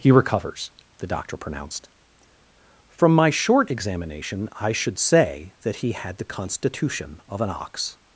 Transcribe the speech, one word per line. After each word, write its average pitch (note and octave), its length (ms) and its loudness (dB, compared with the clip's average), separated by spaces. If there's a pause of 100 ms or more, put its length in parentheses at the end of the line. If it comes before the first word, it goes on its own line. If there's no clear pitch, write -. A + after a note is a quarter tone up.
"He C3+ 100 8
recovers," - 600 4 (260)
the - 80 -10
doctor F2+ 320 -8
pronounced. D2+ 500 -10 (1000)
"From E3 260 4
my D#3+ 160 6
short A#3+ 400 2
examination, F#2 800 -6 (100)
I G#2+ 120 -2
should A2 260 -4
say F2 640 2
that G#2+ 140 -4
he A#2+ 160 -4
had F#2 260 -10
the - 80 -6
constitution F#2+ 1040 -6
of G2+ 100 -10
an G#2 120 -2
ox. - 480 -10 (160)